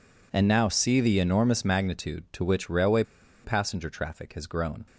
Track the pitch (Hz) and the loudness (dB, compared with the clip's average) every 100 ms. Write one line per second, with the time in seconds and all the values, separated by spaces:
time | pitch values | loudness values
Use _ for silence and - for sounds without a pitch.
0 | _ _ _ 95 101 110 110 - 120 127 | _ _ _ 2 4 4 2 0 2 2
1 | 120 98 90 98 120 113 95 95 95 82 | 4 2 2 2 2 0 0 0 0 -4
2 | - 78 - - 90 92 - 87 95 113 | -8 -10 -12 -4 0 0 0 2 4 2
3 | 107 - - _ - 107 101 90 78 - | 0 -8 -20 _ -4 -2 -2 -6 -8 -8
4 | 76 - - 76 73 82 80 73 110 | -8 -8 -12 -12 -6 -4 -4 -6 -14